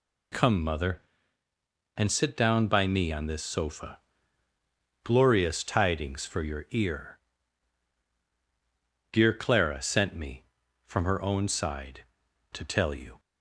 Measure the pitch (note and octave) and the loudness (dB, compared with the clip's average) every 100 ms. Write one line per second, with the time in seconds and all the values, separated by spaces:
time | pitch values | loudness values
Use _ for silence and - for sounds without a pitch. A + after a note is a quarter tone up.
0 | _ _ _ - C3 G2 D#2+ D#2 F2+ F2+ | _ _ _ 0 2 2 0 -2 -2 -4
1 | _ _ _ _ _ _ _ _ _ - | _ _ _ _ _ _ _ _ _ -2
2 | G#2 - D3+ - A2+ A2+ G#2+ G#2 F#2+ F#2+ | 0 0 -2 2 2 4 4 2 2 0
3 | E2+ D2+ D#2+ D#2 - - D#2 - - - | 0 -2 -4 -6 -4 -4 -4 -8 -14 -16
4 | _ _ _ _ _ _ _ _ _ _ | _ _ _ _ _ _ _ _ _ _
5 | - A#2+ C3 G#2+ E2+ - - A#2 F#2+ D#2 | 2 4 6 4 2 -2 -2 2 2 0
6 | C#2+ C#2+ - F2+ D#2 D2+ - A#2 F#2+ D2 | -6 -8 -8 -6 -4 -6 -6 -2 -2 -4
7 | - - _ _ _ _ _ _ _ _ | -10 -20 _ _ _ _ _ _ _ _
8 | _ _ _ _ _ _ _ _ _ _ | _ _ _ _ _ _ _ _ _ _
9 | _ A2 A2+ G#2+ - A#2 D#2+ C#2 - - | _ 4 4 2 2 2 2 -2 -2 0
10 | G2 E2 D2 C2 _ _ _ _ _ G2 | 0 -4 -10 -12 _ _ _ _ _ -2
11 | G2+ F#2+ F#2+ G2 G2+ - E2 C#2+ C2+ C2 | 0 0 -2 -2 -2 -2 -4 -6 -12 -18
12 | _ _ _ _ _ - E2 - E2 C#2 | _ _ _ _ _ -14 -4 -2 -2 -4
13 | C#2 - _ _ | -12 -20 _ _